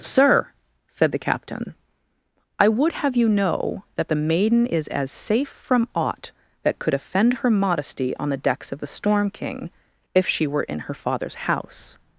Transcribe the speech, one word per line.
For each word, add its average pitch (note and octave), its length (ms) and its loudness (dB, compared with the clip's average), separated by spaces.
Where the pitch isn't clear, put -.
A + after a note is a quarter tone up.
"Sir!" B3 480 4
said D#3 240 0
the C#3+ 80 -4
Captain, - 560 -4
"I G3+ 80 8
would B3 260 2
have C4+ 220 -2
you A#3 140 4
know G3 560 0
that E3 120 -2
the D#3 80 0
maiden F#3+ 520 2
is D#3+ 220 -2
as C#3 220 -4
safe B3 380 -2
from - 460 0
aught - 360 -2
that - 160 0
could - 140 0
offend G#3+ 420 0
her B3 140 0
modesty F#3+ 680 0
on D3 120 -2
the C#3 80 -2
decks C3+ 340 -2
of E3 80 -8
the C#3 80 -8
"Storm G#3 420 0
King," - 400 -8
if F#3 140 4
she - 220 -2
were C#3+ 160 0
in - 160 -6
her - 140 -8
father's - 520 -4
house." - 520 -6